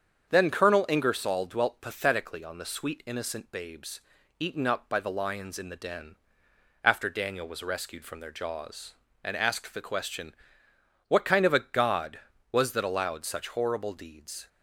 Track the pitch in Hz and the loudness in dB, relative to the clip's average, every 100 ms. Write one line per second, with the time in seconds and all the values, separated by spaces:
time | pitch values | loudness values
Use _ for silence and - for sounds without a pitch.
0 | _ _ _ 165 180 - 196 202 185 151 | _ _ _ 6 6 6 8 8 6 2
1 | 131 113 110 92 92 113 120 - 117 - | 2 2 0 0 0 0 0 0 -14 0
2 | 143 117 - 85 80 85 85 - 143 160 | 2 2 -2 -10 -10 -10 -8 -6 -6 -6
3 | - 120 117 113 - 98 85 80 - - | -6 -6 -4 -8 -8 -10 -10 -12 -14 -14
4 | _ _ _ _ 165 151 127 120 _ 104 | _ _ _ _ -6 -2 0 0 _ -2
5 | 101 95 98 101 95 90 92 87 90 87 | -2 -2 -2 -4 -8 -10 -10 -10 -8 -10
6 | 78 - _ _ _ _ _ _ 117 110 | -12 -20 _ _ _ _ _ _ 4 4
7 | 104 110 98 95 82 82 90 90 - 85 | -2 -2 -4 -4 -8 -8 -4 -4 -6 -12
8 | - 82 82 76 85 80 82 - - _ | -12 -12 -12 -6 -6 -6 -10 -14 -16 _
9 | _ _ - 98 113 - - 104 - 101 | _ _ -8 0 0 0 -8 -12 -4 -4
10 | - - 82 _ - _ _ _ _ _ | -4 -8 -10 _ -20 _ _ _ _ _
11 | _ 190 - 190 185 139 - - 120 95 | _ 2 4 4 6 4 2 2 2 2
12 | 78 - - _ _ 120 127 113 101 92 | -2 -12 -20 _ _ 2 2 0 0 0
13 | 92 80 - 82 - 120 120 117 104 85 | -2 -4 -6 -6 -6 -2 -2 -2 -4 -8
14 | 82 78 76 - - _ | -14 -16 -14 -14 -14 _